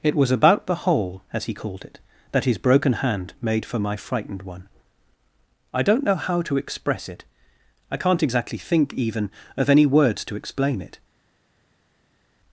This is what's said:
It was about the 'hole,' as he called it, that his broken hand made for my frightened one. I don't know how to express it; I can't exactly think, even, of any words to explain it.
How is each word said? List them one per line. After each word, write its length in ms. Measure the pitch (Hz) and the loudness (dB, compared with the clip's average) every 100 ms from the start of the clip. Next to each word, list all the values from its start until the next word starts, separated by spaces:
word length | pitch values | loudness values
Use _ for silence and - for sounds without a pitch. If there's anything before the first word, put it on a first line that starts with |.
It 120 | 156 | 2
was 160 | 147 127 | 2 2
about 340 | 123 151 202 | 6 6 4
the 100 | - | 0
'hole,' 480 | 175 - 139 92 92 _ | -2 2 0 0 -8 _
as 140 | 113 | -6
he 80 | - | -6
called 300 | 101 110 95 | -6 -8 -10
it, 140 | - - _ _ _ | -14 -20 _ _ _
that 140 | 131 | -2
his 120 | 127 107 | 0 0
broken 360 | 123 139 139 | 4 4 4
hand 400 | 113 131 101 90 - | 0 -2 -2 -6 -6
made 240 | 113 110 | -2 -2
for 120 | - 113 | -2 -4
my 180 | 104 | -2
frightened 480 | 104 - 120 - 95 | -4 -4 -6 -6 -10
one. 260 | 95 90 92 _ _ _ _ _ _ _ _ _ _ | -10 -14 -16 _ _ _ _ _ _ _ _ _ _
I 100 | 127 | -2
don't 200 | 131 226 | 2 2
know 120 | - | 2
how 260 | 180 - 175 | -2 -2 -2
to 140 | 170 139 | 0 -4
express 500 | - - - 120 - | -4 -6 -4 -4 -6
it; 160 | 87 - _ _ _ _ _ _ | -14 -18 _ _ _ _ _ _
I 60 | 143 | -4
can't 260 | 185 175 | 0 2
exactly 360 | 151 120 - 107 | 2 0 -2 -10
think, 360 | - 170 143 | 0 2 2
even, 360 | - 113 110 101 - - - | 0 -2 -2 -4 -6 -14 -4
of 120 | 131 | 4
any 180 | 143 147 | 6 6
words 380 | 147 135 104 - | 6 4 0 -6
to 100 | 104 | -8
explain 440 | - - 139 113 | -8 -4 -2 -2
it. 200 | - - _ _ _ _ _ _ _ _ _ _ _ _ _ _ _ | -8 -16 _ _ _ _ _ _ _ _ _ _ _ _ _ _ _